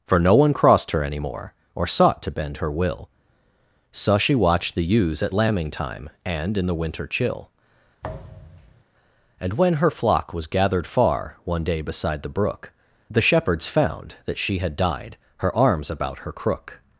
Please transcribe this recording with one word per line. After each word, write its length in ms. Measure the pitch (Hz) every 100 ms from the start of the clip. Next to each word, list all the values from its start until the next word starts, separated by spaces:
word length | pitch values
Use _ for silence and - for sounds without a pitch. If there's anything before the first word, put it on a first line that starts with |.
| -
For 120 | 90
no 160 | 85
one 180 | 113 147
crossed 380 | 139 139 107 -
her 120 | 80
any 160 | 71 76
more, 360 | 69 57 - _ _ -
Or 100 | 87
sought 360 | - 180 -
to 80 | -
bend 260 | 76 73 76
her 120 | 80
will; 380 | 76 90 53 - _ _ _ _ _ _ _ _
so 260 | - - 101
She 160 | -
watched 400 | 139 87 87 -
the 100 | -
ewes 380 | 85 113 87 78
at 100 | 98
lambing 380 | 95 110 104 78
time, 400 | - 65 50 78 _
And 320 | - 80 82 104
in 80 | 90
the 80 |
winter 320 | 82 80 - 80
chill. 440 | - 123 - - _ _ _ _ _ - - - - - - - _ _ _ _ _ _ _
And 140 | 92
when 200 | 113 180
her 160 | 156 160
flock 420 | - 110 80 -
was 120 | 85 80
gathered 400 | 95 95 92 85
far 500 | - 107 64 50 -
One 200 | - 85
day 160 | 80 80
beside 420 | 76 - 85 76
the 60 | 76
brook, 440 | 82 101 - - _ _ _ _
The 100 | 110
shepherds 460 | - 165 160 85 -
found 500 | 156 110 - - - -
that 120 | -
she 200 | - 95
had 180 | 87 76
died. 400 | 92 69 - - _ _
Her 160 | 95 -
arms 340 | 131 82 71
about 300 | 78 67 65
her 120 | -
crook. 480 | - 113 - - - _